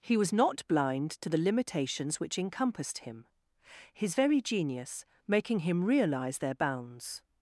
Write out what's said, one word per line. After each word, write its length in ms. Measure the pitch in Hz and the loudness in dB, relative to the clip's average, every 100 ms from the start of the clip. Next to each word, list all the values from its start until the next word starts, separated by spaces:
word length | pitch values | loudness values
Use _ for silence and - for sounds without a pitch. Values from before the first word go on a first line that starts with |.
He 160 | - 226 | 2 2
was 160 | 196 | 4
not 340 | 208 285 - - | 4 2 2 0
blind 440 | 156 135 135 151 - | 2 2 0 -4 -6
to 80 | - | -2
the 80 | 160 | 0
limitations 800 | 175 226 247 165 135 - 143 - | 2 0 -2 -2 -2 -4 -4 -4
which 200 | 160 - | -4 -4
encompassed 600 | 185 - 254 220 143 - | -4 -2 -2 -2 -8 -10
him, 280 | - 113 - _ _ _ _ - - | -12 -16 -18 _ _ _ _ -20 -20
his 220 | - 208 | -4 0
very 280 | 208 277 294 | 2 4 4
genius 640 | - 214 151 123 123 - - _ - | 2 0 0 -4 -8 -12 -14 _ 0
making 320 | 208 214 220 | 0 2 0
him 240 | 165 175 | 2 2
realize 560 | 190 285 185 131 131 - | 4 4 2 0 -2 -4
their 160 | 139 | -4
bounds. 680 | 135 147 131 120 120 - - _ _ | 0 0 -2 -8 -14 -12 -14 _ _